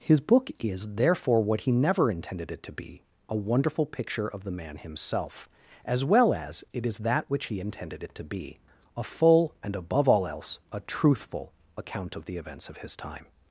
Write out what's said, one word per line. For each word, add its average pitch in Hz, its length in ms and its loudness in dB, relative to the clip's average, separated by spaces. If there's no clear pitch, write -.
His 151 160 6
book 226 300 4
is 101 360 -4
therefore 123 460 4
what 107 200 0
he 127 100 2
never 143 380 4
intended 85 420 -6
it 82 120 -8
to - 80 -10
be - 320 -14
a 110 60 -2
wonderful 123 500 0
picture - 420 -6
of 95 160 -8
the 98 80 -6
man 82 260 -8
himself - 720 -4
as 127 180 0
well 196 300 6
as 76 300 -4
it 117 120 -4
is 113 140 -2
that 117 300 0
which 135 160 -2
he 104 140 -4
intended 90 440 -8
it - 120 -12
to - 80 -10
be 80 360 -8
a 120 60 -4
full 165 500 4
and, 104 120 -4
above 127 340 2
all 101 180 6
else, 76 320 -8
a 107 100 -6
truthful - 720 0
account 92 380 -8
of - 100 -10
the 92 120 -6
events 78 300 -8
of 80 100 -14
his - 180 -4
time. - 300 -10